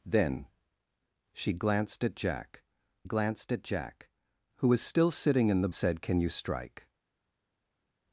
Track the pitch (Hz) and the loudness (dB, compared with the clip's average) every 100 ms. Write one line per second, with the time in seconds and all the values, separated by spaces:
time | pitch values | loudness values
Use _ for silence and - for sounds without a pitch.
0 | 92 110 78 65 67 _ _ _ _ _ | 2 2 2 -2 -8 _ _ _ _ _
1 | _ _ _ - - 87 107 104 107 - | _ _ _ -8 -6 -2 0 0 -2 -4
2 | 117 - 95 65 55 - _ _ _ _ | -6 -2 -4 -4 -10 -20 _ _ _ _
3 | - 110 107 110 - 120 - 92 60 _ | -6 -2 -2 -4 -6 -8 -4 -6 -6 _
4 | - _ _ _ _ _ 123 120 - - | -20 _ _ _ _ _ 2 2 2 2
5 | 170 - 156 131 110 95 95 - 92 82 | 2 2 2 4 4 4 0 0 0 0
6 | - 87 85 - - 64 62 - _ _ | 0 0 0 -2 -6 -6 -8 -18 _ _
7 | _ _ _ _ _ _ _ _ _ _ | _ _ _ _ _ _ _ _ _ _
8 | _ | _